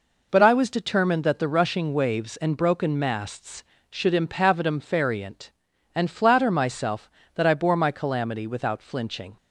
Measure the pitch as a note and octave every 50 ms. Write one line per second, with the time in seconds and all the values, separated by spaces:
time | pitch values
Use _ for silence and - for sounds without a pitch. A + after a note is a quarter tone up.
0 | _ _ _ _ _ _ - F#3+ G#3 A3 A#3+ B3+ C4 - - A#3 - - - G3
1 | F#3 F3+ E3+ D#3+ D3+ D#3+ D3 - E3 D3 D3 E3 F3 - - F#3 E3 D3+ C#3 D3
2 | C3+ B2 A2 A2 A2 A2 - - D#3+ D#3 D3+ - E3 E3+ F3 - F3+ D#3 D3 C#3+
3 | C#3+ C3 A#2 G#2 G#2 - - - _ - - - _ _ _ _ _ _ - -
4 | - F#3+ E3+ E3+ E3 D#3+ - E3 F#3+ F#3+ F#3 E3 D#3+ D#3+ D3+ C#3+ - - F#3 E3+
5 | D3 B2+ A2+ G2+ G2 G2 A2 _ - - _ _ _ _ _ _ _ _ _ E3
6 | F3 F3 - - A3 A3+ B3 B3+ C4 A#3+ F#3 D3+ C3 B2+ - - - A2 G#2+ G#2+
7 | - _ _ _ _ _ _ - E3 E3 D#3 C#3+ E3+ F3 F3 E3+ E3 D3 C#3 -
8 | D#3 C#3 C3 B2 A#2 A2+ A2+ A2 A2 A2 B2 B2 - A#2 G#2+ - _ - - C3+
9 | A2+ G#2+ - - F#2+ F#2+ G#2+ _ _ _